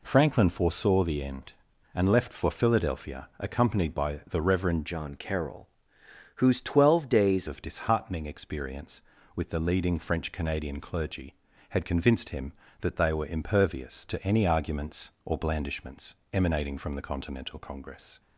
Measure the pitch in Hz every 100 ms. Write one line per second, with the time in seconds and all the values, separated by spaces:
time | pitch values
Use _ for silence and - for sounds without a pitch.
0 | - 131 151 - 92 - 85 - 101 95
1 | 85 73 69 67 - _ _ _ _ 90
2 | 92 117 - - 80 - 117 113 76 65
3 | - 65 - - 98 - 120 104 82 73
4 | 73 73 - 85 85 92 92 85 78 85
5 | 76 71 - 135 76 - - _ _ _
6 | - - - - 127 123 - 147 143 170
7 | 135 117 98 95 82 69 - - - 110
8 | - 87 76 - - 76 67 69 78 -
9 | _ _ _ - 85 82 82 92 90 87
10 | - 85 - - 80 78 73 71 - 85
11 | 76 - 67 _ _ _ _ 98 85 85
12 | 120 113 - 69 67 - - _ 87 -
13 | 82 80 73 82 - 101 98 67 65 -
14 | - - 95 110 95 80 76 73 73 -
15 | - _ - 80 80 80 71 - - -
16 | - - _ 98 90 78 71 69 78 71
17 | - 69 67 67 65 - - 69 69 65
18 | - - _